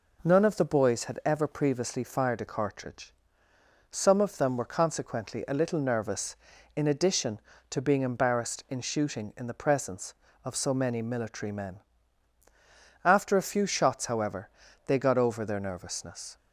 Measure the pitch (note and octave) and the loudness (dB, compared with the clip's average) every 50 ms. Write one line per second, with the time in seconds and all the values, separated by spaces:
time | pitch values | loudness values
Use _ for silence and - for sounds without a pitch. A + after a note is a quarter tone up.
0 | _ _ _ _ - E3 F3+ G3 G#3 G#3+ - - F3 D3 - C#3+ C3+ B2+ A#2 A2 | _ _ _ _ 2 4 6 6 6 4 2 2 0 2 4 4 6 4 4 2
1 | - - A2+ - _ D3 D3+ D3 D#3 C#3 _ - D3 C#3+ C3 A#2+ A#2 - - B2+ | -4 -8 -8 -2 _ 0 0 2 0 -4 _ 0 0 0 2 0 -4 -4 -4 -6
2 | A#2+ - - C#3+ C3 B2+ A#2 G#2 A2 - - - G#2+ G2 - - - E2+ - - | -6 -4 -2 0 0 0 0 -2 -6 -6 -4 -4 -4 -4 -4 -10 -14 -14 -14 -14
3 | - - _ _ _ _ _ _ _ _ _ _ _ _ _ _ _ _ - - | -20 -20 _ _ _ _ _ _ _ _ _ _ _ _ _ _ _ _ -8 2
4 | - G3 F#3+ G3+ G#3 F#3 - - D3 C3 B2+ A#2+ A2+ - - - E3 D#3+ - - | 4 6 6 6 4 0 0 -2 0 0 0 -2 -4 -4 0 0 0 2 0 -6
5 | C3 - - A#2 G#2 - - A2+ - - C#3 C#3 E3 E3 F3+ D#3 C#3 C3 A#2+ A2 | -8 -6 -6 -6 -6 -6 -8 -8 -4 -4 0 0 0 0 0 -2 0 2 0 0
6 | G2+ G#2+ G2 - - - - _ _ - - - - _ _ - D3 D3+ D3 - | 0 -2 -4 -4 -4 -8 -10 _ _ -20 -20 -20 -20 _ _ 0 0 0 2 2
7 | F3 F#3 F#3+ - - B2 G#2 G#2+ _ - - - _ _ - C#3+ B2+ C#3+ C#3+ C3+ | 2 2 2 0 -2 -2 -4 -6 _ -20 -20 -20 _ _ -6 -2 2 2 2 2
8 | C3 B2+ B2 A2+ B2+ B2 A#2+ A#2+ A2+ - - - - _ C#3 B2+ - - - D3+ | 2 -2 0 2 2 2 2 0 -2 -4 -8 -10 -10 _ -8 -6 -6 -4 -2 -2
9 | D3 C#3+ - A#2+ G#2+ G#2 - - B2 A#2+ A#2 - - D3+ C#3+ C3+ - - F2+ F#2 | -2 -2 -2 -8 -8 -10 -10 -10 -10 -10 -10 -2 2 2 2 2 0 -8 -10 -12
10 | - - - _ _ _ _ _ _ C3 - - - C#3+ C3 C3 C3 B2 A#2+ A#2 | -14 -18 -18 _ _ _ _ _ _ -8 -6 -4 -2 0 0 0 0 0 -2 -4
11 | A2+ A2+ B2 A#2+ A2+ G#2+ - - - G#2 G2+ G#2 G2+ F#2+ F2+ G2+ _ _ _ _ | -4 -4 -4 -4 -6 -6 -8 -8 -8 -6 -6 -6 -8 -8 -10 -14 _ _ _ _
12 | _ _ _ _ _ _ _ _ _ - _ _ _ _ - - - - _ _ | _ _ _ _ _ _ _ _ _ -20 _ _ _ _ -20 -20 -20 -20 _ _
13 | - E3+ F#3+ G3+ - - G3+ F#3+ F3+ - - G3+ G3+ F#3 - - E3 C3+ B2 - | 4 6 6 6 4 2 2 2 2 2 0 0 0 0 0 2 2 2 2 0
14 | - - A#2+ A2+ G#2+ G#2 - F#2 G#2 - _ _ - - - _ _ - C#3 C3 | -4 -4 -2 -2 -2 -2 -4 -8 -12 -12 _ _ -20 -20 -20 _ _ 0 0 2
15 | A#2 C3+ B2+ B2+ B2 A#2+ G#2+ A2+ A2 G2 G#2 G2+ G2 G2 F#2 F2+ - F2 - - | 4 4 4 4 4 2 0 -2 -4 -4 -4 -4 -4 -6 -8 -8 -10 -10 -10 -10
16 | - F2 - - - - - _ _ _ | -10 -12 -14 -14 -16 -16 -18 _ _ _